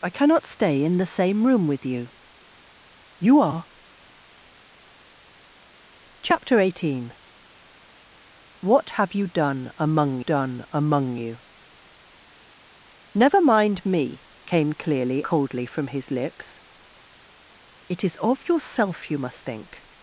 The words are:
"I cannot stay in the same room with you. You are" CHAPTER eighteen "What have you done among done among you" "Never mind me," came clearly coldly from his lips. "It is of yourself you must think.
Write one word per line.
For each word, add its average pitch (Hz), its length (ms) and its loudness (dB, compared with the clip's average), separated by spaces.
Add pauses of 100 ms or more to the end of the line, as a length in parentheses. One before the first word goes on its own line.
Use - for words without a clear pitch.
"I 175 60 -4
cannot 294 380 2
stay 147 360 2
in 175 140 2
the 180 80 0
same 190 380 0
room 233 240 4
with 143 180 -2
you. 123 240 -6 (1080)
You 254 200 6
are" 165 280 0 (2500)
CHAPTER - 360 2
eighteen 143 540 -2 (1500)
"What - 380 2
have 196 160 0
you 196 140 -2
done 139 500 -2
among 147 440 0
done 131 520 -4
among 143 460 0
you" 117 240 -10 (1800)
"Never 285 260 4
mind 214 420 2
me," 170 440 -2 (180)
came 156 260 0
clearly 135 520 -2
coldly 131 460 -2
from 139 260 -6
his 139 160 -8
lips. - 520 -8 (1300)
"It 180 160 -6
is 180 140 -4
of - 320 -2
yourself 233 640 -4
you 147 80 -2
must 127 260 -10
think. - 400 -12 (160)